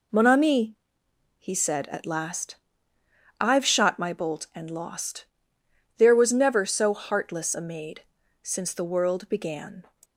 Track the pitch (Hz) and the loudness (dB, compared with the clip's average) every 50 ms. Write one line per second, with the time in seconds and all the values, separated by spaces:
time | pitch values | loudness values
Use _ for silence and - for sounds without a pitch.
0 | _ _ - 214 220 247 262 277 311 311 285 254 220 220 - _ _ _ _ _ | _ _ 2 4 6 6 6 6 6 4 4 2 0 -2 -6 _ _ _ _ _
1 | _ _ _ _ _ _ _ _ _ - 190 - - - 151 143 139 - - - | _ _ _ _ _ _ _ _ _ -8 -4 -4 -2 -2 -2 -4 -6 -8 -12 -10
2 | - 165 160 160 160 165 175 - - - - _ _ _ _ _ _ _ _ _ | -8 -6 -6 -6 -6 -6 -8 -10 -10 -12 -14 _ _ _ _ _ _ _ _ _
3 | _ _ _ _ _ _ _ _ 214 226 262 277 262 - - - 214 180 - - | _ _ _ _ _ _ _ _ 2 4 4 4 4 2 2 4 4 2 2 0
4 | 175 175 175 - 175 160 156 151 - _ _ 165 165 160 165 165 170 - - - | -6 -6 -4 -4 -4 -4 -4 -6 -8 _ _ -14 -12 -10 -8 -8 -10 -10 -10 -10
5 | - - - - - _ _ _ _ _ _ _ _ _ _ _ _ _ _ - | -10 -10 -12 -14 -18 _ _ _ _ _ _ _ _ _ _ _ _ _ _ 6
6 | 220 233 240 233 240 226 240 254 277 277 247 214 190 202 - - 214 208 208 - | 6 8 8 6 6 4 4 2 2 2 2 0 -2 -2 -2 0 0 0 0 -4
7 | - - 208 202 - - 175 165 156 - - - 170 165 165 160 156 156 - - | -6 -4 -4 -4 -4 -4 -8 -6 -6 -4 -6 -6 -6 -8 -10 -10 -12 -12 -14 -16
8 | _ _ _ _ _ _ _ _ _ - - 196 185 - - - 175 170 180 180 | _ _ _ _ _ _ _ _ _ -8 -8 -6 -6 -6 -6 -6 -6 -2 -2 0
9 | 180 180 180 180 196 _ 220 208 - 165 156 147 147 - - 180 - _ _ _ | 0 0 -2 -4 -4 _ -6 -6 -6 -8 -8 -10 -12 -16 -18 -20 -20 _ _ _
10 | _ _ _ | _ _ _